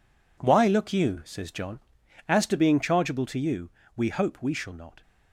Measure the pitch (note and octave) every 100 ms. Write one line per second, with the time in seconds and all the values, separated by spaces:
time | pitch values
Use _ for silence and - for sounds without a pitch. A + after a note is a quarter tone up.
0 | _ _ _ _ B2 F3 A3+ G#3 - F#3+
1 | C#3+ F2+ - - F2+ - F#2 A2+ _ _
2 | _ - - F#3+ - D#3+ D#3+ D3 - F3
3 | D#3 C3 B2+ C3 D#3 G#2 F2 _ _ -
4 | A#2 - G3 - B2+ D#3 - F2 E2 -
5 | _ _ _